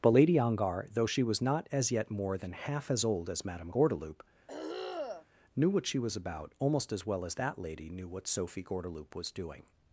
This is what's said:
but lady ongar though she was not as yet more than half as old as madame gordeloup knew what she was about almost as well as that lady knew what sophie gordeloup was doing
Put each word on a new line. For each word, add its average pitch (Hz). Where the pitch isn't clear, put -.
but 117
lady 151
ongar 101
though 113
she 131
was 110
not 139
as 135
yet 113
more 98
than 90
half 143
as 117
old 95
as 87
madame 85
gordeloup 90
knew 156
what 196
she -
was 117
about 85
almost 139
as 95
well 95
as 85
that 127
lady 80
knew 92
what 92
sophie 90
gordeloup 87
was 85
doing 80